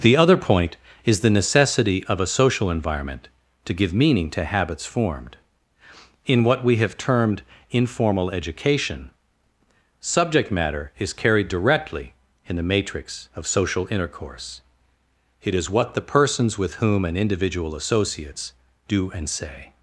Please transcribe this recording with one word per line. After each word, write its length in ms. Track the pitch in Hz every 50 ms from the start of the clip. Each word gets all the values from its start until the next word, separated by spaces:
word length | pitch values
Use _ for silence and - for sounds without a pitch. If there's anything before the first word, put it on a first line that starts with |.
The 160 | - 113 123
other 200 | 151 165 170 185
point 400 | - - - 107 90 87 85 - _ _ - - _ _
is 140 | 117 110 95
the 180 | - 113 104
necessity 640 | 101 98 - - 143 143 - - - 123 104 92 92 -
of 140 | - 104 87
a 80 | 95
social 440 | 92 - - 131 131 - - 107 90
environment 580 | 85 80 76 80 76 73 71 69 67 - - - _ _ _ _ _ _ _
to 80 | - 87
give 200 | 87 101 87 85
meaning 380 | 113 143 165 139 95 82 76
to 140 | - - 82
habits 380 | 78 101 101 87 82 82 - -
formed. 540 | - - 123 113 92 73 64 60 62 - _ _ _ _ _ _ _ _ _ _ - - - - _ _ _ _
In 180 | - 135 120 113
what 200 | 117 131 127 123
we 140 | 123 120
have 200 | 107 113 95 -
termed 460 | - - - 131 120 117 110 101 - - _ - _ _ _
informal 600 | - 120 123 117 - - 120 107 101 95 90 92
education, 800 | 95 90 76 85 78 - - 143 147 139 - - 82 67 67 67 _ _ _ _ _ _ _ _ _ _ _ _ _ _ _ _ _ _
subject 540 | - - - 175 170 165 156 147 110 -
matter 400 | 101 85 82 76 73 73 73 - _ -
is 140 | 101 90
carried 360 | - - - 117 110 107 98 90
directly 680 | 95 87 90 123 156 151 - - - 71 69 - _ _ _ _ _ _ _
in 80 | - 90
the 140 | 85 85 87
matrix 600 | 98 101 98 - - 78 - - - - - _ _
of 120 | 87 80
social 420 | - - 101 92 85 - 92 92 -
intercourse. 720 | 113 98 87 80 - - - 69 64 - - - - - _ _ _ _ _ _ _ _ _ _ _ _ _ _ _ _
It 120 | - 107 92
is 160 | 92 85 87
what 240 | 95 117 123 123 -
the 140 | - - -
persons 480 | - 143 143 135 - - 123 110 101
with 180 | - 95 87 -
whom 300 | - 117 107 104 98 95
an 120 | 85 82
individual 580 | 92 107 104 98 87 95 92 80 87 82 78 78
associates 760 | 76 - - 120 110 101 - - - 76 71 - - - - _ _ _ _ _ _ _
do 240 | - 104 98 92 92
and 180 | - 92 78 71
say. 440 | - - 82 76 69 71 - - _ _